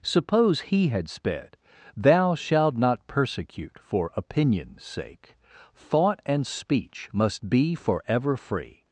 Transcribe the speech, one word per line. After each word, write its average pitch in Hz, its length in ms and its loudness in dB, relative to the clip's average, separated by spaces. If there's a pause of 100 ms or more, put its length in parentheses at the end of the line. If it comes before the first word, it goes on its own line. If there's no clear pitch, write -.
Suppose 202 580 2
He 196 280 0
had 95 200 -2
sped: - 480 -8 (380)
"Thou 170 400 4
shalt 156 400 2
not 120 340 0
persecute - 720 -6
for 90 360 -2
opinion's 107 680 -2
sake; - 520 -14 (380)
thought 180 520 0
and 143 200 -2
speech - 680 -6
must 101 380 -2
be 143 240 2
forever 123 640 -2
free." 78 580 -8